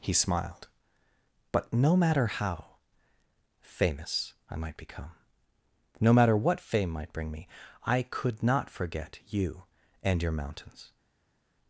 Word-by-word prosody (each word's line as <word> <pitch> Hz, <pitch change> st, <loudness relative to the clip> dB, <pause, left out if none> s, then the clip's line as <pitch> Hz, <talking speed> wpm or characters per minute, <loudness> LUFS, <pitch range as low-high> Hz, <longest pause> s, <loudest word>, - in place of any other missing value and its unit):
He -, -, -2 dB
smiled. -, -, +1 dB, 0.8 s
"But -, -, -1 dB
no 140 Hz, +9 st, +5 dB
matter 160 Hz, -7 st, +4 dB
how 100 Hz, -7 st, -4 dB, 0.8 s
famous 80 Hz, -2 st, -2 dB, 0.2 s
I -, -, -9 dB
might 80 Hz, 0 st, -7 dB
become 80 Hz, -, -13 dB, 0.9 s
no 115 Hz, -, +8 dB
matter 120 Hz, -2 st, +8 dB
what 145 Hz, +13 st, +2 dB
fame 110 Hz, -, -1 dB
might 80 Hz, -1 st, -8 dB
bring 80 Hz, -1 st, -6 dB
me 80 Hz, +4 st, -11 dB, 0.4 s
I 125 Hz, +2 st, +2 dB
could 125 Hz, -2 st, -4 dB
not 130 Hz, +4 st, +2 dB
forget 80 Hz, -4 st, -7 dB
you 90 Hz, -3 st, -3 dB, 0.4 s
and 90 Hz, -3 st, +1 dB
your 85 Hz, -, 0 dB
mountains." 75 Hz, -2 st, -9 dB
95 Hz, 130 wpm, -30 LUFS, 80-120 Hz, 0.9 s, no